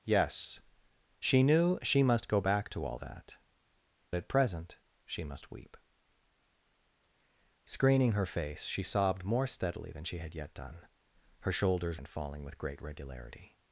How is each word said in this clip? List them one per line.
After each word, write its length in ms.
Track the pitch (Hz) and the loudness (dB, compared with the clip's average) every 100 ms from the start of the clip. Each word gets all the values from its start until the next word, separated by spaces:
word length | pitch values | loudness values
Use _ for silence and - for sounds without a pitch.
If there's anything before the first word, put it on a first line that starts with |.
Yes, 580 | - 104 82 - - - - _ _ _ _ _ | 4 4 4 0 -6 -8 -14 _ _ _ _ _
she 240 | - 131 | 4 6
knew 340 | 135 156 175 180 | 6 6 4 0
she 180 | - 139 | 2 4
must 260 | 131 117 - | 6 4 2
go 140 | 104 | 2
back 280 | 98 101 - | 2 0 -2
to 140 | - | -4
all 140 | 69 60 | -4 -6
that, 380 | 65 60 - - _ _ _ _ _ _ _ | -10 -12 -16 -20 _ _ _ _ _ _ _
at 160 | 87 - | -4 0
present 480 | 135 127 85 85 - _ _ - | 2 2 -2 -8 -16 _ _ -10
she 180 | - | -8
must 280 | 76 69 - | -6 -8 -10
weep. 240 | - - - _ _ _ _ _ _ _ _ _ _ _ _ _ _ _ _ _ _ - | -14 -14 -20 _ _ _ _ _ _ _ _ _ _ _ _ _ _ _ _ _ _ -10
Screening 460 | - 135 135 123 | 2 4 6 4
her 140 | 104 92 | 2 0
face 380 | 90 76 76 | -2 -4 -6
she 200 | - - | -6 -4
sobbed 400 | 92 104 98 95 | 0 2 2 0
more 220 | 92 117 135 | 0 0 0
steadily 460 | - 90 82 82 | -2 -4 -4 -10
than 120 | 73 | -8
she 140 | 80 85 | -8 -8
had 160 | 80 | -8
yet 200 | 78 73 | -8 -10
done, 240 | - 69 85 - _ _ _ _ _ | -10 -12 -14 -20 _ _ _ _ _
her 120 | 101 | -2
shoulders 480 | 90 98 92 85 76 | 2 2 2 -2 -6
and 120 | 71 | -8
falling 340 | - 73 73 | -6 -6 -6
with 160 | 71 - | -10 -6
great 220 | 73 69 | -8 -6
regularity. 760 | 76 73 67 64 58 - 90 _ _ | -10 -8 -10 -10 -12 -16 -20 _ _